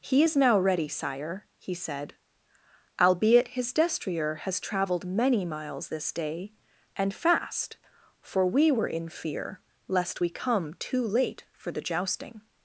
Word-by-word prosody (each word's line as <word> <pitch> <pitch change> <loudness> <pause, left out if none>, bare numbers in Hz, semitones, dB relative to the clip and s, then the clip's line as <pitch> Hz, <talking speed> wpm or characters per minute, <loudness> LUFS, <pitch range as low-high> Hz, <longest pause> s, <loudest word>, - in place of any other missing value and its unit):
"He 275 +3 +5
is 325 -1 +3
now 250 -7 +6
ready, 185 -5 +2
sire," 150 +6 -5
he 180 - -6
said, 145 -5 -6 0.8
"albeit 215 +7 +6
his 250 -1 -3
destrier 180 - 0
has 185 -1 -1
travelled 195 -3 -1
many 220 +2 +2
miles 155 -4 -6
this 155 -1 -3
day, 170 +6 -5 0.4
and 195 0 0
fast, 340 - +1 0.4
for 190 -1 0
we 285 +12 +5
were 235 -7 +2
in 165 0 -4
fear 160 -2 -6 0.3
lest 180 -1 0
we 175 -1 +1
come 185 -7 -1
too 250 +3 -2
late 240 +5 0
for - - -7
the - - -5
jousting." 190 +5 -3
185 Hz, 145 wpm, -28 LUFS, 165-240 Hz, 0.8 s, now